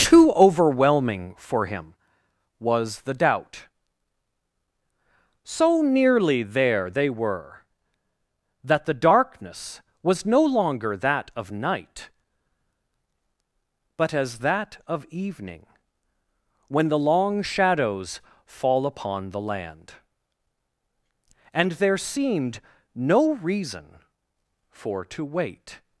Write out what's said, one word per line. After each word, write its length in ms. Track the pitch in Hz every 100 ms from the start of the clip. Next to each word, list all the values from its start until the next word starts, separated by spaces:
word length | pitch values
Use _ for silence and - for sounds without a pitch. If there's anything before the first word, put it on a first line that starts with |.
Too 300 | - 339 320
overwhelming 1040 | 185 190 165 160 127 139 147 123 98 90 -
for 300 | - 120 95
him 260 | 98 80 _ _ _ _ _ _ _
was 420 | 113 117 113 104
the 120 | -
doubt. 540 | 131 160 104 - - - _ _ _ _ _ _ _ _ _ _ _ _ _ _ _ _ _
So 400 | - - 320 330
nearly 580 | 294 262 262 240 175 127
there 480 | 104 120 127 107 90
they 180 | 98 143
were 580 | 113 113 92 71 - _ _ _ _ _ _ _ _ _ _
that 240 | 131 151 -
the 80 |
darkness 880 | 131 160 214 254 - 92 - - - _ _
was 240 | 165 185
no 180 | 208 247
longer 540 | 311 254 175 127 110 101
that 320 | 131 143 -
of 160 | - 98
night, 580 | 104 143 156 - - - _ _ _ _ _ _ _ _ _ _ _ _ _ _ _ _ _ _
but 160 | - 160
as 280 | 156 131 113
that 420 | 135 196 208 - -
of 180 | 160 127
evening 560 | 170 196 180 95 82 _ _ _ _ _ _ _ _ _ _ _
when 220 | 143 160
the 100 | 151
long 440 | 147 170 202 208
shadows 800 | 190 - 185 170 117 98 92 - _ _
fall 440 | _ - 131 131 139
upon 420 | - 101 98 95
the 120 | 101
land, 520 | 107 101 82 78 85 - _ _ _ _ _ _ _ _ _ _ _ _ _ _ _
and 200 | 160 180
there 260 | 160 196 196
seemed 600 | - 285 277 185 127 117 _ _ _
no 400 | 120 127 214 311
reason 640 | 277 165 202 156 95 73 82 _ _ _ _ _ _ _
for 340 | - 117 98
to 180 | 90 -
wait. 580 | 143 165 139 - - - _ _